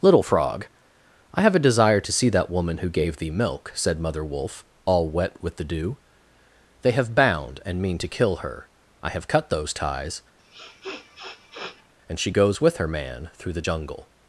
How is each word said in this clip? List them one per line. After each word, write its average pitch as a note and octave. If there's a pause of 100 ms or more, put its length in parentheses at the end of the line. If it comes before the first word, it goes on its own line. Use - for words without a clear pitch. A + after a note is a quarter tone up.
Little F3
Frog, E2 (640)
I F#3
have G3+
a D3
desire A2
to -
see -
that F#2+
woman E2+
who F#2
gave E2
thee D#2+
milk," D#2
said E2
Mother D#2
Wolf, C#2+ (200)
all F2
wet F2
with F2+
the E2+
dew. E2 (840)
"They B2+
have A#2
bound D#2+
and F2+
mean F2+
to F2
kill G2+
her. - (320)
I D#2+
have -
cut -
those D2+
ties, C#2 (1900)
and E2
she -
goes G2+
with E3
her E2
man D2
through -
the D#2+
Jungle." D#2+ (180)